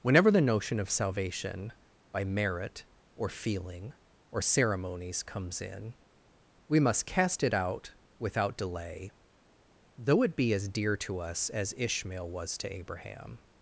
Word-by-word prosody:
Whenever 160 - +9
the 200 -3 +7
notion 115 -4 +2
of 100 -1 -3
salvation 95 +2 -2 0.4
by 95 - -2
merit, 95 -1 -2 0.3
or - - -3
feeling, 95 +2 -6 0.4
or - - -2
ceremonies 90 -3 +2
comes 95 -2 -6
in, 100 +4 -10 0.8
we 155 +1 +6
must 120 -7 +4
cast 185 -4 +2
it 130 -4 +3
out 95 -2 -1 0.3
without 100 - -1
delay, 90 0 -7 0.9
though 140 - +5
it 215 -11 +2
be 120 -6 +3
as 100 0 -1
dear 105 +1 0
to 100 -1 -5
us 85 -1 -1
as 105 -1 -2
Ishmael 95 -7 -2
was 85 -1 -5
to - - -5
Abraham. - - -12
100 Hz, 140 wpm, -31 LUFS, 90-115 Hz, 0.9 s, Whenever